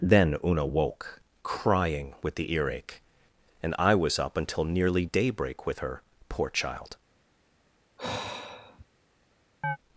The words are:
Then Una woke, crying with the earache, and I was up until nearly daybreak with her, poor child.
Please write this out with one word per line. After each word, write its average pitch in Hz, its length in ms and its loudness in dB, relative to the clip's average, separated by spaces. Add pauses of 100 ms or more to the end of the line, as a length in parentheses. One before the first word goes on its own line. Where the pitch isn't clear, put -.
Then 90 400 6
Una 82 220 2
woke, - 560 -2 (220)
crying 80 800 0
with 90 100 -4
the - 180 -6
earache, 71 500 -4 (600)
and 82 160 -2
I 95 160 4
was 82 240 2
up 69 180 -4
until 80 300 -2
nearly 90 400 2
daybreak 95 640 -2
with 69 140 -4
her, 65 240 -8 (260)
poor - 220 -4
child. - 460 -6 (3000)